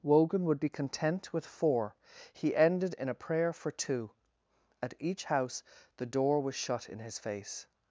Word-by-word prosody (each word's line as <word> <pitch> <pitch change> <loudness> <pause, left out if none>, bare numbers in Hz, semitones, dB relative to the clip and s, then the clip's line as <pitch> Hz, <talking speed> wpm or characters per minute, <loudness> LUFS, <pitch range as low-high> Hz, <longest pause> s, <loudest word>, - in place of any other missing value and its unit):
Wogan 160 +5 +6
would 155 -3 +3
be 150 +1 +1
content 155 +6 -2
with 165 -1 -2
four; 120 -10 +1 0.4
he - - 0
ended 180 +3 +5
in 130 - -5
a 125 - 0
prayer 165 +4 0
for 155 - -5
two. 125 -6 -2 0.7
At 125 0 -5
each 185 +4 -3
house 130 -4 0 0.4
the 125 - -5
door 135 +3 +3
was 135 -1 -2
shut 120 -2 -2
in - - -11
his 115 0 -8
face. 105 -2 -7
145 Hz, 175 wpm, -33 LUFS, 125-160 Hz, 0.7 s, Wogan